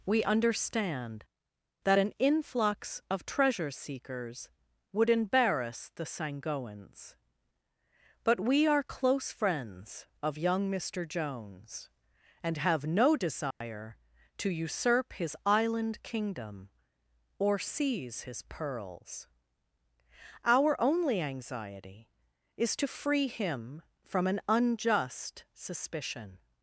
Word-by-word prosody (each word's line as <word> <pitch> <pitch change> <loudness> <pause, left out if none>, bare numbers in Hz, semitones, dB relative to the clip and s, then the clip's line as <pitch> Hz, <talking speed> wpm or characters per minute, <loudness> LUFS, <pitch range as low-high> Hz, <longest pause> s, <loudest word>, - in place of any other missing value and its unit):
We 220 +3 +3
understand 200 - 0 0.6
that 195 0 +6
an 195 +1 +4
influx 255 -7 +1
of 190 -2 -2
treasure 230 - +2
seekers 125 -3 -8 0.4
would 225 +3 +4
embarrass 220 - +2
the 165 - -6
Sangoans. 140 - -7 1.1
But 235 +1 +4
we 275 +9 +4
are 295 -1 +5
close 260 0 0
friends 120 - -3 0.2
of 155 0 -2
young 185 +4 +1
Mister 185 -1 -3
Jones 120 - -7 0.5
and 165 -2 -2
have 155 -2 +2
no 240 - +5
desire 115 - -5 0.4
to 195 - -1
usurp 240 +10 +1
his 160 -4 -4
island 225 +1 +2
kingdom 120 - -6 0.7
or 205 0 +3
seize 220 - -2
his 125 -3 -8
pearls. 115 - -8 1.2
Our 275 +5 +5
only 275 - +3
anxiety 115 -7 -8 0.5
is 230 -1 +1
to 280 - +1
free 290 0 +1
him 160 - -5 0.2
from 185 -1 0
an 195 +1 0
unjust 225 - +1
suspicion. 95 -4 -7
180 Hz, 100 wpm, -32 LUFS, -, 1.2 s, that